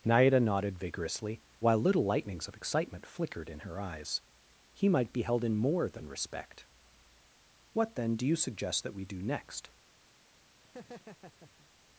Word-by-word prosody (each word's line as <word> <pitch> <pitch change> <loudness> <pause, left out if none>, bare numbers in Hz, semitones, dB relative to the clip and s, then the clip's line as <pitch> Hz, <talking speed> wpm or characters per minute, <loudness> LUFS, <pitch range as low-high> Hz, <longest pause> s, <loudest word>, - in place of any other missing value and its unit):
Naida 130 +3 +8
nodded 100 -5 +1
vigorously, 95 +5 -4 0.2
while 115 -1 +6
little 180 - +4
lightnings 100 -3 -1
of - - -14
excitement - - -2
flickered - - -6
in - - -11
her 100 - -8
eyes. 80 -6 -3 0.5
"He 200 - +2
might 130 - +4
be 120 -2 -1
held 120 0 +1
in 110 -2 +2
more 140 +11 +2
than 75 - -12
respect." 70 - -7 1.1
"What, 225 0 +1
then, 115 -1 0
do 125 +3 -2
you 165 +3 +4
suggest 130 - +1
that - - -6
we 95 -1 -8
do 95 -1 -9
next?" - - -5
115 Hz, 145 wpm, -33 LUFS, 100-125 Hz, 1.1 s, Naida